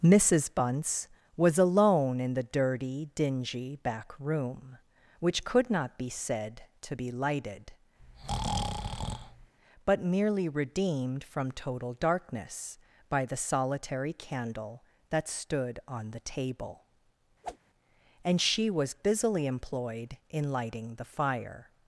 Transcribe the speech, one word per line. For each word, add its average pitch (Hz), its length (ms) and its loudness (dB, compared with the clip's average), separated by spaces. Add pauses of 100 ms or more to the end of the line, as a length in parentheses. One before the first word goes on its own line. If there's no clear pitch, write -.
Missus 175 460 8
Bunce 127 580 -2 (300)
was 165 220 6
alone 180 600 6
in 127 140 -2
the 127 120 0
dirty, 131 720 0
dingy 131 680 -2
back 110 340 -4
room, 135 600 -4 (440)
which 175 220 2
could 247 280 4
not 156 260 0
be 127 140 -6
said 110 500 -4 (220)
to - 120 -8
be 123 200 -6
lighted, 127 580 -4 (2250)
but 202 180 4
merely 190 460 2
redeemed 139 760 0
from 131 300 -4
total 123 400 -6
darkness, 160 840 -4 (320)
by 139 160 2
the 127 120 -6
solitary 139 760 -2
candle 117 720 -8 (280)
that 156 180 0
stood 127 580 -4
on 110 240 -8
the 113 80 -10
table; 127 680 -8 (1400)
and 180 160 4
she 220 300 2
was 151 240 0
busily 208 540 2
employed 123 720 -4 (100)
in 147 220 0
lighting 113 460 -4
the 117 100 -10
fire. 123 640 -2 (160)